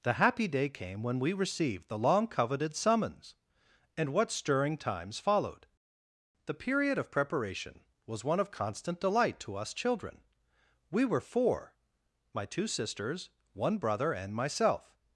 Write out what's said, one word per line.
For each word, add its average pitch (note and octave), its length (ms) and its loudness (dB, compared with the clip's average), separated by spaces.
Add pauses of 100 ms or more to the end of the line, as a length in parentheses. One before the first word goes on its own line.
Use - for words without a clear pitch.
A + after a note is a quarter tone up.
The A#2+ 100 2
happy A3 340 4
day C#3 200 0
came G2+ 360 -8
when B2 160 0
we C#3 120 2
received E3+ 560 -2
the G#2+ 100 -6
long E3+ 300 4
coveted C#3 480 0
summons. G#3+ 600 0 (600)
And D3+ 180 -2
what G#3+ 180 2
stirring C#3+ 460 0
times G2 420 -6
followed! G3 480 0 (800)
The D3+ 80 -4
period C#4 420 0
of C#3 140 -4
preparation B2 680 -2 (260)
was A2+ 160 -8
one D#3 160 2
of G3 100 0
constant A2 500 -4
delight G3 420 2
to G2+ 140 -8
us G2+ 180 -6
children. - 500 -4 (680)
We A3+ 160 2
were F3+ 160 2
four G3 540 0 (580)
my G#2 120 -2
two F3 200 -2
sisters, B2+ 640 -4 (240)
one D3 240 0
brother A#2+ 360 0
and G2+ 200 -4
myself. D3 640 0 (180)